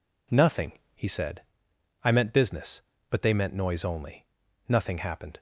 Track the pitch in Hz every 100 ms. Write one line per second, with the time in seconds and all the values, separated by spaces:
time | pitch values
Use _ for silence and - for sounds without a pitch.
0 | _ _ _ 120 160 - 76 - _ _
1 | 101 - 76 87 _ _ _ _ _ _
2 | 120 117 110 135 127 78 - - _ _
3 | _ 113 113 104 98 95 92 87 92 82
4 | 71 - _ _ _ _ - 117 - 87
5 | 92 82 82 -